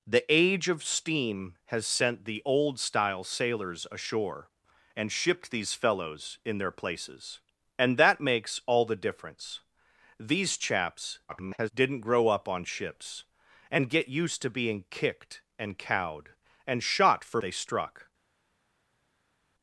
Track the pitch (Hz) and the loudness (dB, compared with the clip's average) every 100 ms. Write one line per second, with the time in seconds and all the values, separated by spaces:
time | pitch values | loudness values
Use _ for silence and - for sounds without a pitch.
0 | - 120 - 156 180 190 160 165 - - | 4 2 6 6 6 4 0 -2 -2 -4
1 | - 156 120 98 92 85 _ 117 107 - | 0 0 0 -2 -6 -12 _ -4 0 2
2 | 123 120 107 107 143 135 147 127 - 117 | 2 0 -8 -6 2 2 2 -2 -2 2
3 | 104 95 95 - 120 117 92 82 - 104 | 2 0 -6 -2 0 0 -2 -6 -10 -8
4 | - 113 98 71 73 _ _ _ _ - | -2 0 -2 -4 -14 _ _ _ _ -6
5 | 107 - 170 180 - 120 98 - 120 98 | -4 0 0 0 -4 -6 -4 0 2 2
6 | 82 76 - - 117 104 92 - 98 85 | -2 -8 -12 -8 -6 -2 -4 -2 -6 -4
7 | - 67 - - _ _ _ - 127 123 | -10 -14 -16 -16 _ _ _ 0 2 6
8 | 170 190 143 117 - - - 120 113 107 | 6 6 2 0 -2 -8 2 4 4 0
9 | 87 - 80 - - - _ _ _ _ | -2 -4 -14 -14 -16 -16 _ _ _ _
10 | _ - 110 170 190 - - 104 85 - | _ -18 -2 0 0 -2 0 0 0 -4
11 | - - - 82 92 95 113 - 131 135 | -12 -12 -14 -10 -8 -4 -4 2 0 0
12 | 107 120 113 101 - 90 87 - 90 - | 2 4 4 2 0 -6 -6 -6 -8 -8
13 | - - - _ _ - _ - 127 151 | -14 -14 -18 _ _ -20 _ -2 2 0
14 | 127 139 170 - 127 127 117 104 - - | 0 -2 -2 -2 -4 -2 -2 -2 -6 -2
15 | 135 - - - _ - 107 92 - 104 | -2 -4 -16 -20 _ -10 -8 -8 -2 -2
16 | 87 76 - _ _ _ - 120 - - | -2 -8 -16 _ _ _ -4 -2 -2 6
17 | 196 104 - 117 95 - - 110 78 - | 6 6 0 -2 -2 -6 -4 -4 -4 -10
18 | - _ _ _ _ _ _ _ _ _ | -20 _ _ _ _ _ _ _ _ _
19 | _ _ _ _ _ _ | _ _ _ _ _ _